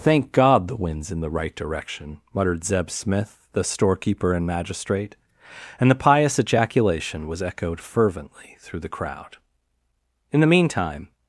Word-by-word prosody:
"Thank 150 -3 +3
God 130 -8 +6
the - - -7
wind's 75 -3 -6
in 80 - -5
the 80 -1 -5
right 80 0 -5
direction," 75 0 -9
muttered 90 -4 -1
Zeb 90 -2 -1
Smith, 100 0 -3 0.2
the - - 0
storekeeper 95 -1 0
and 85 -1 -2
magistrate. 95 +4 -4 0.6
And 125 +1 +6
the 130 - +2
pious 145 -1 +5
ejaculation 105 - +1
was 80 +3 -6
echoed 85 -2 -6
fervently 100 -8 -3
through - - -11
the - - -9
crowd. - - -9 1.0
In 145 - +3
the 155 - +7
meantime 140 - +2
95 Hz, 150 wpm, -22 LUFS, 80-125 Hz, 1.0 s, the